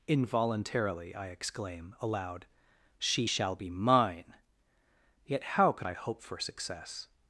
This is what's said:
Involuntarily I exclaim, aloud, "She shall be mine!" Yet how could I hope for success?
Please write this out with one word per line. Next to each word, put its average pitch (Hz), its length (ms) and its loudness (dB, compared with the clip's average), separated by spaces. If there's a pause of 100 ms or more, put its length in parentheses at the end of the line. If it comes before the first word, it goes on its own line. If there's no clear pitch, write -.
Involuntarily 113 1080 0
I 101 120 -8
exclaim, 90 720 -8
aloud, 92 440 -4 (540)
"She - 280 0
shall 95 320 0
be 95 140 -8
mine!" 98 640 4 (920)
Yet 139 180 -4
how 185 280 6
could - 160 -4
I 90 80 -4
hope - 280 -6
for 90 160 -10
success? - 720 -10 (220)